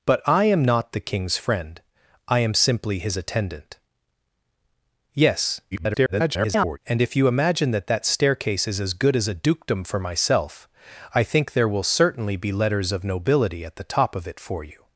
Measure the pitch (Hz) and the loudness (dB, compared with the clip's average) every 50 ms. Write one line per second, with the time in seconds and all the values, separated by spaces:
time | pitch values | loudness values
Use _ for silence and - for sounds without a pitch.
0 | _ - 131 - - - 151 185 208 214 202 170 135 123 120 117 117 _ - 107 | _ 2 2 2 4 2 2 4 4 4 4 4 4 4 4 2 0 _ -8 -8
1 | - - - 101 92 87 - - - - 113 92 80 78 82 - _ _ _ _ | -4 -4 -4 -4 -2 -4 -4 -4 -2 -2 -2 -2 -4 -10 -14 -18 _ _ _ _
2 | _ _ _ _ _ - 123 123 117 110 104 - - - 123 110 - 107 101 92 | _ _ _ _ _ -2 0 0 2 0 2 2 2 2 0 0 -2 -4 -4 -4
3 | - 107 90 98 85 - - 113 104 90 78 73 - _ - _ _ _ _ _ | -4 -4 -6 -6 -8 -4 -2 -2 -2 -2 -6 -10 -14 _ -20 _ _ _ _ _
4 | _ _ _ _ _ _ _ _ _ _ _ _ _ _ _ _ _ _ _ _ | _ _ _ _ _ _ _ _ _ _ _ _ _ _ _ _ _ _ _ _
5 | _ _ _ 143 151 135 - - - - - - _ _ 95 - 80 107 104 - | _ _ _ 2 2 2 2 0 -4 -6 -6 -8 _ _ -10 -4 -2 -2 2 2
6 | 131 - - 101 165 156 - - 107 107 - 214 180 82 73 - _ - 120 117 | 2 2 2 0 0 0 0 -2 -2 0 2 0 0 0 -4 -10 _ -4 0 0
7 | 123 - - 135 135 127 120 131 151 175 170 - 160 131 110 104 - - 113 107 | 0 0 2 2 2 4 2 2 0 0 0 0 0 0 0 -2 0 -2 -4 -2
8 | - - - - 143 139 135 - - 131 101 95 - 113 101 95 101 95 90 - | 0 -4 0 2 2 2 2 0 -2 -4 -2 -2 -4 -4 -4 -4 -4 -6 -4 0
9 | 135 139 131 123 101 110 101 85 - 151 165 - _ - 113 95 90 - - 98 | 0 2 2 2 -2 -2 -6 -2 0 0 0 0 _ -4 -4 -4 -2 -4 -6 -4
10 | 92 90 87 - - - 135 101 76 71 - - - _ _ _ - - - - | -4 -4 -4 -4 0 2 2 2 0 -2 -12 -20 -20 _ _ _ -20 -20 -20 -20
11 | - - - 123 113 - - 156 143 - - 127 117 107 101 101 95 - - - | -20 -2 0 0 0 2 2 0 0 2 2 2 2 2 2 -2 -2 -2 2 4
12 | 170 175 147 131 110 104 101 92 101 104 98 98 107 107 104 101 95 90 101 92 | 4 2 2 -2 -4 -4 -4 -2 -2 -2 0 0 0 0 0 -2 -2 -2 -4 -4
13 | 95 101 92 92 87 131 143 143 120 95 85 85 82 82 _ - 101 _ - - | -4 -4 -4 -2 0 2 2 2 2 0 -2 -6 -10 -12 _ -12 -12 _ 0 0
14 | 131 - - 95 85 87 - - - - 98 82 76 76 - _ _ _ _ | 0 0 -2 -8 -8 -8 -14 -14 -8 -6 -6 -6 -6 -12 -16 _ _ _ _